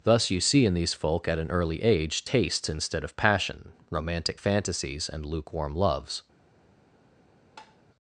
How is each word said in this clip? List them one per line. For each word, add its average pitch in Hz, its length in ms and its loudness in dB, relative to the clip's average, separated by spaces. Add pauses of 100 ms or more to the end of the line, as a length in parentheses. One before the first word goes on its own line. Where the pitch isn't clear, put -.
Thus 110 280 4
you 92 80 0
see 139 260 4
in 95 80 4
these 85 200 0
folk 80 340 -2
at 82 100 0
an 80 140 -4
early 82 320 0
age 82 420 2
tastes - 460 0
instead 78 340 -4
of - 140 -12
passion, 92 560 0 (160)
romantic 85 520 -4
fantasies 90 720 -2
and 76 160 -8
lukewarm 76 500 -6
loves. 78 480 -2 (1900)